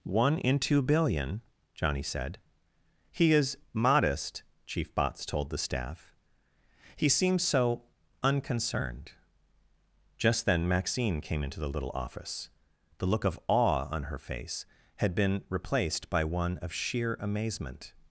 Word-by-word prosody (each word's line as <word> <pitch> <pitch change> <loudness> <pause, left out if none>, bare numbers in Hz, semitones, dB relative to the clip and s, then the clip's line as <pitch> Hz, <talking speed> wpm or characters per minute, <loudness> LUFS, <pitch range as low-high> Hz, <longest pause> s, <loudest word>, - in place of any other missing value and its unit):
"One 120 +10 +3
in 130 +3 +3
two 145 +1 +4
billion," 125 - +1 0.3
Johnny 70 -3 -1
said. - - -5 0.7
"He 165 -2 +5
is 140 -2 +4 0.2
modest," 115 - +3 0.2
Chief - - -5
Botts - - -1
told 75 -1 -3
the 75 - -4
staff. 70 +5 -4 0.8
"He 150 - +3
seems 185 +5 +5
so 125 -8 +3 0.4
unconcerned." 125 - -1 1.0
Just 115 0 +3
then 85 0 +3
Maxine 90 0 +1
came 75 -1 -3
into 70 +2 -7
the 75 -2 -3
little - - -4
office. 65 -1 -6 0.5
The 95 - -1
look 110 +3 +1
of - - 0
awe 65 +2 +4
on 75 -1 -3
her 70 -1 -7
face - - -7 0.3
had 95 -4 0
been 100 -1 +2
replaced - - -1
by 80 - +2
one 85 +2 -1
of 90 -1 -8
sheer 115 +6 -1
amazement. 105 +1 -5
105 Hz, 135 wpm, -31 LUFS, 80-130 Hz, 1.0 s, He